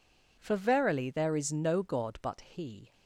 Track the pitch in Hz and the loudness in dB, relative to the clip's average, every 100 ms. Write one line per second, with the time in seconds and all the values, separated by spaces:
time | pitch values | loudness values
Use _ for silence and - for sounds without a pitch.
0 | _ _ _ _ - 208 202 269 254 143 | _ _ _ _ -4 -2 4 4 4 0
1 | 127 151 160 156 143 151 160 175 190 131 | -2 0 2 2 0 0 2 0 0 -4
2 | 113 - 123 101 - - 147 101 - _ | -4 -6 -8 -8 -14 -12 -12 -12 -20 _